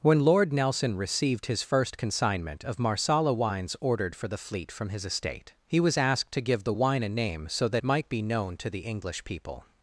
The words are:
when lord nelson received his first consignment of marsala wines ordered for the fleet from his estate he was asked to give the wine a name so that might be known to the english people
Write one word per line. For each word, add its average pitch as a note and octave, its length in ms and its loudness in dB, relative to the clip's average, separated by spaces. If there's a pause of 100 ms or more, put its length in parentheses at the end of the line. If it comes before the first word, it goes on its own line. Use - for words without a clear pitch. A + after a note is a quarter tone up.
when D#3 180 6
lord E3+ 300 6
nelson C3+ 460 0
received A2+ 480 0
his A2 160 0
first - 380 0
consignment F#2+ 640 -2
of A#2+ 140 -4
marsala C3+ 560 2
wines G2+ 480 -2
ordered G#2+ 340 0
for - 120 -8
the G2 100 -4
fleet - 340 -8
from G#2 160 -6
his G2 160 -6
estate - 480 -6 (140)
he D#3+ 120 0
was E3+ 200 2
asked C3 340 0
to - 80 -2
give A#2 240 0
the A2+ 80 0
wine B2+ 300 2
a G#2+ 80 -2
name F#2 400 -4
so - 180 0
that A2 140 0
might C#3 280 0
be A2+ 100 -2
known G#2+ 380 -2
to A2+ 100 -6
the F#2 120 -6
english G2+ 440 -6
people D2+ 400 -8 (180)